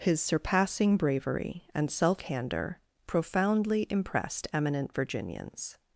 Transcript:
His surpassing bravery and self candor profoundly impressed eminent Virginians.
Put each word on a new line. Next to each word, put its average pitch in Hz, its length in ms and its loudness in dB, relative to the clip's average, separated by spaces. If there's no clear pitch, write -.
His 165 180 4
surpassing 196 760 2
bravery 135 680 0
and 147 160 0
self 175 320 2
candor 123 600 -4
profoundly 208 840 0
impressed - 640 -2
eminent 147 420 -2
Virginians. - 880 -6